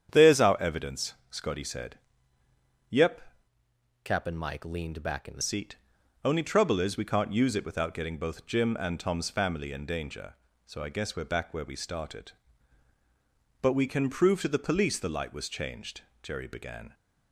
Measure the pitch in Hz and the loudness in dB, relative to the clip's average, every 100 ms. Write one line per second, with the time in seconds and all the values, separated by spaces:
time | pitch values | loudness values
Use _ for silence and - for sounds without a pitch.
0 | - 151 156 135 107 95 87 76 69 65 | 4 10 10 12 6 6 0 -2 -6 -8
1 | - - _ - - 71 69 65 62 - | -10 -10 _ -8 -6 -6 -8 -8 -10 -14
2 | _ _ _ _ _ _ _ _ _ 117 | _ _ _ _ _ _ _ _ _ 4
3 | 170 - - _ _ _ _ _ _ _ | 4 2 -20 _ _ _ _ _ _ _
4 | - 92 87 82 78 73 82 85 80 78 | -2 -2 -2 -4 -6 -6 -8 -6 -6 -6
5 | 78 71 - - - 104 101 - _ _ | -6 -6 -8 -8 -4 -4 -6 -18 _ _
6 | _ _ 131 160 151 202 196 95 90 92 | _ _ 0 0 2 2 4 2 0 -2
7 | 104 104 101 104 131 104 - 80 82 82 | -2 0 0 2 2 0 -4 -4 -4 -4
8 | 80 80 80 78 - 117 117 113 87 85 | -6 -4 -6 -6 -4 0 0 0 -4 -4
9 | - 85 - - 95 80 71 69 73 85 | -2 -2 -2 -2 -2 -2 -8 -8 -4 -4
10 | 71 - 50 _ _ _ _ - 76 104 | -4 -10 -16 _ _ _ _ -10 -6 -4
11 | 107 - 73 85 - 82 69 67 - 85 | -4 -6 -2 -2 -2 -8 -8 -10 -8 -8
12 | 76 - - _ _ _ _ _ _ _ | -8 -12 -16 _ _ _ _ _ _ _
13 | _ _ _ _ _ _ 131 135 131 143 | _ _ _ _ _ _ 0 2 0 0
14 | 135 - 180 190 156 139 - 175 190 - | -2 4 4 4 0 -2 0 0 0 0
15 | 87 76 65 73 - - 71 58 52 - | -4 -4 -6 -8 -10 -8 -8 -8 -14 -16
16 | _ _ - 69 65 58 64 58 - _ | _ _ -10 -8 -8 -12 -12 -14 -16 _
17 | _ _ _ | _ _ _